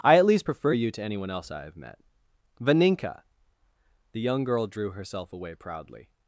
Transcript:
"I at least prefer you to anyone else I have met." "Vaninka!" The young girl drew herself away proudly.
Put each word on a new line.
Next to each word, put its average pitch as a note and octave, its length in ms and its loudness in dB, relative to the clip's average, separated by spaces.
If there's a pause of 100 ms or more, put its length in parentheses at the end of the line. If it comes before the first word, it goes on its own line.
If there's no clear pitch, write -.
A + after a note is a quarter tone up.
"I D#3 140 8
at F3+ 80 6
least G#3+ 220 4
prefer - 280 -2
you A#2 200 0
to G#2 100 -10
anyone G2+ 280 -6
else F#2 200 -8
I D2 140 -10
have D#2 120 -16
met." B1 220 -18 (600)
"Vaninka!" D#3 640 2 (880)
The A2+ 80 -6
young B2+ 240 0
girl A#2 240 0
drew G2+ 240 -6
herself F#2 400 -10
away F2+ 220 -10
proudly. D#2+ 540 -14 (180)